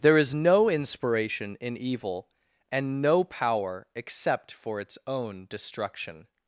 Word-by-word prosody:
There 155 Hz, +1 st, +9 dB
is 145 Hz, -3 st, +5 dB
no 175 Hz, +9 st, +6 dB
inspiration 115 Hz, -7 st, 0 dB
in 120 Hz, 0 st, -5 dB
evil 120 Hz, -7 st, -5 dB, 0.4 s
and 135 Hz, +1 st, -1 dB
no 165 Hz, +5 st, +5 dB
power 105 Hz, -, -2 dB
except -, -, 0 dB
for 110 Hz, -2 st, -7 dB
its 100 Hz, -, -6 dB
own 115 Hz, -8 st, -6 dB
destruction. -, -, -6 dB
125 Hz, 130 wpm, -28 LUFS, 110-150 Hz, 0.4 s, There